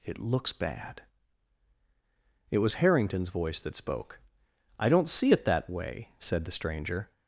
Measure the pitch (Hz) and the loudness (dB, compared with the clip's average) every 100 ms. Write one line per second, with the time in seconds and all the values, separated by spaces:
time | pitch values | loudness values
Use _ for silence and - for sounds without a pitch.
0 | - - 113 127 - - 85 62 - - | -8 -6 -2 -2 -2 -4 -6 -6 -12 -14
1 | - _ _ _ _ _ _ _ _ _ | -20 _ _ _ _ _ _ _ _ _
2 | _ _ _ _ _ 104 107 - 180 160 | _ _ _ _ _ 2 2 4 4 4
3 | 101 95 92 90 80 78 82 - - 64 | 2 -2 -4 -2 -4 -4 -8 -8 -6 -6
4 | - - - _ _ _ _ - 110 175 | -8 -18 -20 _ _ _ _ -2 4 4
5 | 165 - 262 208 - 82 - 87 82 - | 4 2 4 4 4 0 0 -6 -6 -10
6 | - _ - 87 82 - 82 78 76 90 | -14 _ -2 -2 -2 -4 -4 -4 -4 -6
7 | 110 _ | -6 _